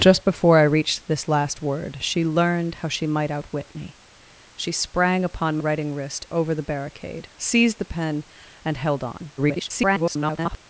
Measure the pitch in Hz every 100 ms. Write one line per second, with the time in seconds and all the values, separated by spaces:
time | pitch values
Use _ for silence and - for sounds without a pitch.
0 | 185 185 - - 170 160 151 156 - -
1 | - 151 - 151 143 - 147 139 - 143
2 | - 170 165 156 175 175 170 - 156 -
3 | 156 151 151 147 - 147 - 151 139 -
4 | - - - - - - - 165 - 180
5 | 180 185 180 - 160 156 151 151 147 143
6 | 139 - - 165 160 156 147 147 143 -
7 | - 165 - - - 240 233 - 190 170
8 | 160 151 - - - - 160 139 151 143
9 | 123 - 147 - 147 147 - - 196 196
10 | 170 147 151 - - -